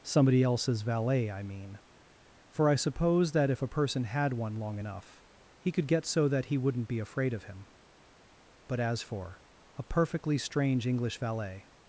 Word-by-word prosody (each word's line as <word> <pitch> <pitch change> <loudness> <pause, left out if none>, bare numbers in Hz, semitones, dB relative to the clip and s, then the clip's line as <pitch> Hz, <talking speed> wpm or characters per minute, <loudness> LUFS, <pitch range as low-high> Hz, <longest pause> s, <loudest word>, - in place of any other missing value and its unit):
Somebody 130 -4 +6
else's 125 -2 +1
valet, 115 +1 0
I 100 -1 -8
mean; 100 0 -12 0.7
for 155 -1 +3
I 145 - +6
suppose 170 +4 +2
that 145 -3 +3
if 135 -1 -1
a 135 - -1
person 135 -1 0
had 140 +4 -1
one 115 -3 -4
long 105 -1 -6
enough, 100 -1 -11 0.4
he 180 - -1
could 175 -6 -1
get 165 0 +2
so 155 -3 +3
that 135 -2 0
he 145 0 -1
wouldn't 125 -4 -1
be 115 -2 -3
afraid 130 +4 -2
of 105 - -7
him. 100 0 -15 1.0
But 125 - -3
as 115 -1 -1
for 95 -3 -10 0.4
a - - -7
perfectly 165 -3 0
strange 135 -2 0
English 120 -2 -1
valet! 110 -5 -6
125 Hz, 175 wpm, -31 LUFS, 110-145 Hz, 1.0 s, Somebody